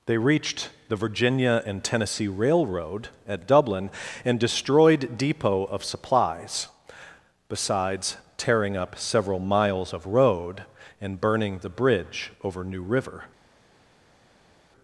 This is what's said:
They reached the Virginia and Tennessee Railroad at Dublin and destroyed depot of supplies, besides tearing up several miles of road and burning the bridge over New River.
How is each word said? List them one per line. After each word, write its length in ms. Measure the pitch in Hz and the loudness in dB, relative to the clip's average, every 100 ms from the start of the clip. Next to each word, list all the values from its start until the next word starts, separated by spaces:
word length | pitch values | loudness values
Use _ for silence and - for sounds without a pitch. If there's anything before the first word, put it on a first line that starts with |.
They 120 | - 117 | 0 2
reached 520 | 120 151 - - - - _ | 2 2 0 -8 -12 -14 _
the 60 | |
Virginia 680 | 107 110 101 120 131 127 113 110 | -4 -4 2 2 4 2 2 0
and 180 | 98 | -6
Tennessee 440 | - 117 104 - 104 | -2 -2 -2 -2 -4
Railroad 800 | 95 120 170 135 90 78 101 120 - - | 0 2 2 2 -4 -6 -10 -12 -18 -8
at 180 | 98 92 | -8 6
Dublin 440 | 143 135 95 95 - - - | 6 6 -2 -4 -10 -14 -4
and 160 | 127 120 | 0 2
destroyed 800 | 113 - - 143 160 156 127 117 | 2 0 4 6 8 6 0 -2
depot 480 | 139 156 113 95 98 | -2 0 0 0 -2
of 180 | 98 | -6
supplies, 840 | - - - 127 92 85 - - - _ - - - - _ _ _ | -8 -10 0 2 2 -2 -8 -10 -10 _ -20 -20 -20 -20 _ _ _
besides 720 | 104 - 104 92 95 - - _ - | -8 -2 0 0 -2 -6 -10 _ -6
tearing 380 | - 113 101 98 | 2 2 2 -2
up 220 | 90 - | -4 -6
several 420 | - 113 98 92 | 0 0 2 -2
miles 540 | 95 101 104 95 92 | 2 4 4 0 -4
of 120 | 90 95 | -8 0
road 580 | 117 135 90 87 98 - - - _ | 4 4 4 -6 -12 -16 -20 -20 _
and 180 | 98 92 | -10 -2
burning 400 | 107 110 104 92 | 0 2 -2 -4
the 100 | 92 | -10
bridge 640 | - 131 101 80 - - - | 0 2 2 -2 -12 -12 -8
over 200 | 101 92 | -8 -6
New 180 | 92 95 | -8 -8
River. 440 | 90 127 127 - - _ _ _ _ _ _ _ _ _ _ _ _ _ _ _ | -2 -2 -2 -14 -18 _ _ _ _ _ _ _ _ _ _ _ _ _ _ _